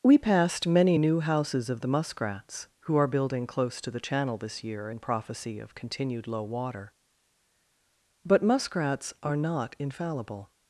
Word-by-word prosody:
We 270 Hz, +3 st, +11 dB
passed 185 Hz, -, +3 dB
many 175 Hz, 0 st, +6 dB
new 155 Hz, +1 st, +4 dB
houses 150 Hz, -6 st, 0 dB
of 125 Hz, -3 st, -3 dB
the 130 Hz, -, -4 dB
muskrats, 115 Hz, -8 st, -3 dB
who 160 Hz, -, -1 dB
are 145 Hz, -1 st, +5 dB
building 130 Hz, -3 st, -1 dB
close 125 Hz, -1 st, -2 dB
to 125 Hz, -, -6 dB
the 120 Hz, 0 st, -7 dB
channel 135 Hz, -4 st, -1 dB
this 110 Hz, 0 st, -8 dB
year 110 Hz, -1 st, -7 dB
in 115 Hz, +1 st, -9 dB
prophecy 110 Hz, -1 st, -5 dB
of -, -, -14 dB
continued 120 Hz, -1 st, -5 dB
low 110 Hz, -1 st, -4 dB
water. 115 Hz, -2 st, -7 dB, 1.3 s
But 195 Hz, -1 st, +6 dB
muskrats 205 Hz, -, +1 dB
are 145 Hz, 0 st, 0 dB
not 150 Hz, -5 st, -2 dB
infallible 135 Hz, -9 st, -6 dB
135 Hz, 155 wpm, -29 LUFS, 115-160 Hz, 1.3 s, We